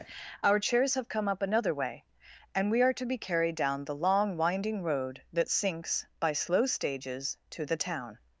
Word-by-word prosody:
Our 205 +1 +6
chairs 250 +5 +3
have 260 -3 -3
come 215 -1 -2
up 195 0 -1
another 205 -3 +2
way, 135 -3 -4 0.5
and 195 +2 +2
we 235 +2 +4
are 255 +1 +6
to 255 - -5
be 255 0 -2
carried 165 -4 0
down 140 -1 -1
the 145 - -4
long 190 +5 +2
winding 190 +6 0
road 135 -6 -2
that 170 0 +1
sinks 170 -5 0
by 160 -2 +1
slow 180 - +2
stages 135 - -2
to 155 -3 -6
the 165 - 0
town. 140 -9 -4
180 Hz, 185 wpm, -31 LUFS, 145-210 Hz, 0.5 s, Our